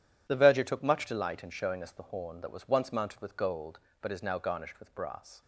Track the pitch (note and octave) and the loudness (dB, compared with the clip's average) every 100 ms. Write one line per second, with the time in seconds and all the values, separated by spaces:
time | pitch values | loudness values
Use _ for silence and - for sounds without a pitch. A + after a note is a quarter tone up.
0 | _ _ - C3 C#3+ C3 B2+ C#3 C3+ D3+ | _ _ -6 8 10 8 0 0 2 2
1 | - A2+ F2 F2 F2+ - G2 F#2 E2+ - | 0 -2 -2 -4 -10 -4 -4 -4 -8 -14
2 | - F#2+ E2+ E2+ - F#2 - C3 B2+ A#2 | -10 -8 -8 -10 -10 -12 0 0 2 -4
3 | G#2 - G2+ - F#2+ E2+ D#2 - _ _ | -4 -6 -12 -2 -2 -2 -8 -14 _ _
4 | G#2 F#2 G2+ F#2 F#2+ F2 D#2+ - - - | -8 -6 -4 -2 -2 -4 -8 -16 -16 -8
5 | D#2+ - - - | -8 -8 -16 -20